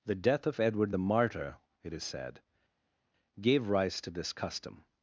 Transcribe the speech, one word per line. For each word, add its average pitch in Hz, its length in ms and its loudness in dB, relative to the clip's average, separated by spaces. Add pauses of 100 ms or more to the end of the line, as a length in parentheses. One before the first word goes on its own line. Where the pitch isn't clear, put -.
The 104 120 0
death 117 320 2
of 147 120 -2
Edward 107 340 2
the 95 60 0
Martyr, 95 600 0 (240)
it 82 100 -10
is 80 120 -8
said, 65 380 -10 (1000)
gave 120 300 4
rise 95 320 2
to - 80 -8
this 85 240 -6
custom. - 500 -10 (180)